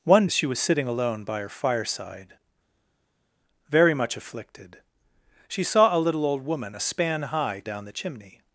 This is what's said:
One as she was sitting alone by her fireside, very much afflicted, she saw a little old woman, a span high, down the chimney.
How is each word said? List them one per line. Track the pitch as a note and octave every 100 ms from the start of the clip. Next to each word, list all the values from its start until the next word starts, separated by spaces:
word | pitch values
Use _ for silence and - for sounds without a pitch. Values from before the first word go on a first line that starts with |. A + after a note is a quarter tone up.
One | - G3+
as | G3
she | -
was | C#3+ B2+
sitting | - D#3 B2+
alone | A#2+ A#2+ G#2+
by | G#2 G#2+
her | G2+
fireside, | - C3+ A#2 G#2 - F#2+ F#2+ F#2+ - _ _ _ _ _ _ _ _ _ _ _ _ _
very | D3 E3+
much | C#3+ A#2+ -
afflicted, | - A#2 - - F#2+ F2 _ _ _ _ _ _ _
she | -
saw | F3+ G#3+ A3 E3+
a |
little | E3 D#3 D3
old | C#3
woman, | C3+ D#3 G#2
a | G#2+
span | - - E3 D#3
high, | C#3+ D#3 C3 G2
down | - G#2 G2+
the |
chimney. | - F3+ B2+ G2 - _